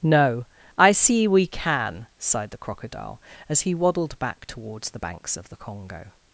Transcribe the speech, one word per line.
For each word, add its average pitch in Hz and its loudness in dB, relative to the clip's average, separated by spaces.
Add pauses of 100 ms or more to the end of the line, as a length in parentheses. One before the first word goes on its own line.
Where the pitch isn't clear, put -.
"No, 139 4 (320)
I 190 8
see 226 4
we 190 6
can," 113 -4 (100)
sighed 107 -4
the - -16
Crocodile, 104 -12 (260)
as 151 2
he 180 0
waddled 170 0
back - -6
towards 110 -12
the - -12
banks 85 -8
of 85 -16
the - -16
Congo. 95 -14 (220)